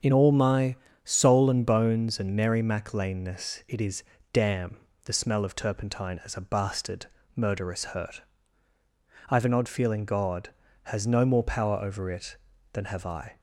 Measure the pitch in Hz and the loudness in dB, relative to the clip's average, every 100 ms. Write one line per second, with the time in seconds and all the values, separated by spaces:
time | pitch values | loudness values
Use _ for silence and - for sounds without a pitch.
0 | 143 135 147 143 131 131 131 127 _ _ | 4 6 8 6 4 4 0 -4 _ _
1 | - - 135 127 135 127 120 110 113 113 | -2 4 6 8 6 4 4 4 4 2
2 | 113 - 95 104 110 113 113 107 104 107 | -2 -4 -4 0 0 0 0 -2 -4 -4
3 | 95 92 92 92 - - - 110 104 92 | -4 -4 -8 -8 -10 -12 -10 -6 -6 -6
4 | - _ _ 120 104 98 90 - _ _ | -14 _ _ 2 2 -2 -6 -12 _ _
5 | - - - 107 98 - 110 98 101 - | -6 -4 -2 -2 -2 -4 -6 -4 -10 -8
6 | 95 90 - - 92 101 98 - - 92 | -8 -10 -10 -12 -4 -2 -2 -6 -8 -10
7 | - _ _ - 107 98 90 87 - 92 | -14 _ _ -4 -2 -2 -6 -8 -8 -8
8 | 85 - _ _ _ _ _ _ _ _ | -10 -14 _ _ _ _ _ _ _ _
9 | _ - - 123 120 123 120 - 120 107 | _ -20 -2 0 2 0 0 -2 -2 -2
10 | 101 101 98 90 - _ _ _ - 110 | -2 -2 -2 -4 -10 _ _ _ -8 -4
11 | 107 120 127 123 113 - 107 101 101 95 | 2 4 4 4 2 -2 0 0 -4 -6
12 | 92 87 - - _ _ _ - 101 95 | -6 -6 -10 -18 _ _ _ -8 -6 -8
13 | 90 82 - - | -8 -10 -12 -18